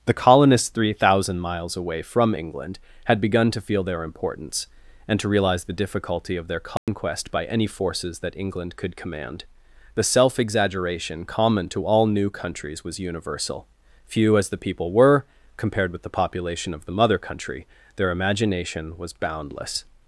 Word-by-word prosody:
The 120 - +4
Colonists 125 -2 +8
three 110 -3 +1
thousand 95 -2 +3
miles 85 0 -5
away 85 -3 -5
from 115 -2 +2
England 80 -5 -7 0.3
had 115 -4 +4
begun 115 +1 +4
to 115 - -4
feel 100 -1 -1
their 90 -3 -4
importance, 80 - -5 0.4
and 105 -2 +2
to 105 - -3
realize 95 -3 +2
the 95 - -7
difficulty 90 -1 -4
of 85 -1 -8
their - - -4
conquest - - -5
by - - -2
any 115 -1 0
forces 90 -3 -4
that - - -7
England 90 -2 -7
could 95 -3 -7
command. - - -10 0.5
The - - +2
self 130 +1 +5
exaggeration 90 -7 -1
common 110 -4 +1
to 95 - -4
all 110 +1 +5
new 100 -1 +1
countries 80 -4 -9
was 85 +2 -8
universal. 85 -4 -6 0.4
Few 110 -1 +4
as 95 - 0
the - - -4
people 90 -2 -5
were, 140 +4 +7 0.3
compared 95 -4 -1
with 90 - -12
the - - -9
population 90 0 -3
of 75 - -12
the 85 - -10
mother 110 +3 +4
country, - - -10 0.3
their 95 -3 +1
imagination 90 -4 -1
was 85 -2 -10
boundless. 80 -2 -6
95 Hz, 165 wpm, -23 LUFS, 85-110 Hz, 0.5 s, Colonists